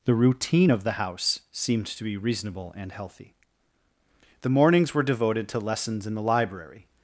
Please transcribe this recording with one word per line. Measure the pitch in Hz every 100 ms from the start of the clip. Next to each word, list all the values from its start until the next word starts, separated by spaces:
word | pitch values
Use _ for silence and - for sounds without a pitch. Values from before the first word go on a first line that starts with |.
The | -
routine | 117 123 127 - 165 180
of | 113 101
the |
house | 95 95 90 - - _
seemed | - - 113 101
to | - 110
be | 101
reasonable | 110 110 104 92 90 90
and | 95
healthy. | 104 95 - 101 _ _ _ _ _ _ _ _ _ _ _
The | 131
mornings | 135 151 175 170
were | 147
devoted | 135 117 113 110 104
to | 120
lessons | 107 110 - 110 104
in | 110
the |
library. | 110 117 110 92 76 - _ _